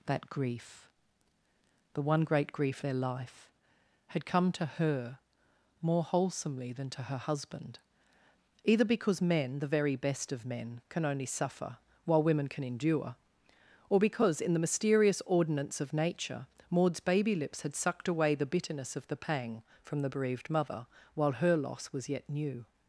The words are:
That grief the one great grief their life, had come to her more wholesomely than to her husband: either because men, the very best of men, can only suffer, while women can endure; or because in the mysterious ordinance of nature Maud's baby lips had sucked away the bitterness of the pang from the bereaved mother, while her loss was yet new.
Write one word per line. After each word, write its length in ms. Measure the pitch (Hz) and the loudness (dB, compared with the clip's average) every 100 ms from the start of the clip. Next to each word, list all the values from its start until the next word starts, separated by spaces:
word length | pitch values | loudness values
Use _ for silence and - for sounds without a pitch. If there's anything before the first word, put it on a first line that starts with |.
That 240 | - 139 - | -2 -4 -4
grief 580 | - 131 120 - - - _ _ _ _ _ _ _ _ _ _ | -4 -4 -4 -12 -20 -20 _ _ _ _ _ _ _ _ _ _
the 80 | - | -4
one 220 | 143 156 | 2 2
great 300 | 160 151 147 | 4 2 2
grief 320 | - 139 131 | -2 -2 -2
their 140 | 143 | -2
life, 560 | 131 127 127 123 - - _ _ _ _ _ _ | -2 -2 -4 -10 -16 -20 _ _ _ _ _ _
had 160 | 170 | -6
come 280 | - 180 180 | 0 2 2
to 120 | - | 0
her 540 | 151 - 160 139 120 131 _ _ _ _ _ _ | -6 0 0 0 -4 -14 _ _ _ _ _ _
more 220 | 160 170 | 0 0
wholesomely 680 | 160 180 185 - 156 131 123 | 2 2 2 -2 -8 -6 -8
than 160 | 123 135 | -6 -8
to 140 | - | -8
her 140 | 117 131 | -6 -6
husband: 640 | - 147 - - - - _ _ _ _ _ _ _ _ | -2 -4 -4 -12 -12 -16 _ _ _ _ _ _ _ _
either 220 | - 220 | 2 4
because 360 | 220 233 - 160 | 4 2 2 2
men, 380 | 175 165 127 139 | 2 2 0 -4
the 80 | 143 | 0
very 300 | 151 147 131 | 2 2 2
best 340 | 139 139 - | -2 -2 -6
of 160 | 127 120 | -6 -6
men, 360 | 120 117 120 _ | -6 -8 -12 _
can 160 | 175 | -2
only 220 | 151 139 131 | 0 -2 -6
suffer, 520 | - 135 - - 120 _ _ | -4 -4 -4 -12 -12 _ _
while 180 | - 160 | 4 4
women 240 | 156 151 139 | 6 2 0
can 160 | - | -4
endure; 540 | 127 120 151 156 - 120 _ _ _ _ _ _ _ | -6 -2 0 0 -2 -12 _ _ _ _ _ _ _
or 100 | 196 | 4
because 420 | 214 - 220 151 | 4 4 2 2
in 120 | - | 2
the 80 | 170 | 2
mysterious 600 | 165 - 214 214 208 185 - | 2 0 4 6 6 2 2
ordinance 540 | 180 160 147 143 - | 2 2 0 -2 -6
of 120 | 139 | -4
nature 540 | 156 165 - - 123 131 _ _ | 0 0 -2 -8 -8 -12 _ _
Maud's 300 | 175 180 160 | 2 2 2
baby 340 | - 185 214 | 0 2 2
lips 280 | 190 139 - | 0 -2 -6
had 120 | 151 | -6
sucked 320 | - 185 - - | -2 -2 -2 -4
away 300 | 165 156 143 | 2 2 2
the 100 | 139 | 0
bitterness 480 | 175 - 151 131 | -2 -2 -8 -6
of 140 | 139 - | -10 -8
the 80 | 147 | -8
pang 480 | - 147 120 113 _ - | -2 -4 -4 -10 _ -20
from 160 | - 147 | -6 -4
the 120 | 139 | -2
bereaved 380 | 139 131 127 - | -2 -2 -4 -2
mother, 380 | 156 147 113 123 - - | -2 -2 -8 -12 -20 -12
while 180 | - 147 | 0 0
her 240 | - 175 165 | 2 2 2
loss 360 | 135 - - | 0 -8 -8
was 160 | 139 123 | -8 -6
yet 200 | 135 - | -8 -6
new. 360 | 147 151 123 110 _ | -4 -4 -6 -14 _